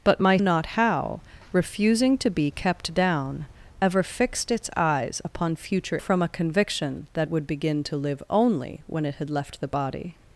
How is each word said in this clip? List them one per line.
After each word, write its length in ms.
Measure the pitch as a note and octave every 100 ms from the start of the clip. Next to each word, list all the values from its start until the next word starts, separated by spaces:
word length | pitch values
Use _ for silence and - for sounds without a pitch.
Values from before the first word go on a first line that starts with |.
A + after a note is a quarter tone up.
But 160 | - -
my 180 | F#3+ F#3+
not 280 | G3 E3 D#3
how, 540 | - - D#3 - - - - -
refusing 640 | F3+ E3+ - G#3+ A3+ B3+ C4+
to 100 | B3
be 220 | E3+ D3
kept 420 | - F#3+ F3 F#3+
down, 540 | E3 F#3 D#3 C3+ C#3+ D3 - - -
ever 220 | F#3+ F#3+
fixed 480 | F3 - B3 - -
its 180 | A#3 -
eyes 460 | - E3 C#3+ A#2 -
upon 300 | - - E3+
future 460 | D#3+ - F#3 - E3
from 240 | - F#3
a 80 | E3+
conviction 760 | - E3 E3 G#3 - C#3+ C3 D3
that 160 | - D#3
would 180 | E3 C#3+
begin 360 | D3 D#3 D3
to 120 | C#3+ D3
live 260 | C#3+ C#3 -
only 520 | G3+ B3 E3+ B2 - -
when 180 | D#3+
it 100 | D3
had 160 | C#3+ D3
left 300 | D3 C#3 -
the 60 | C#3
body. 500 | C#3 C3+ C3 F3 - -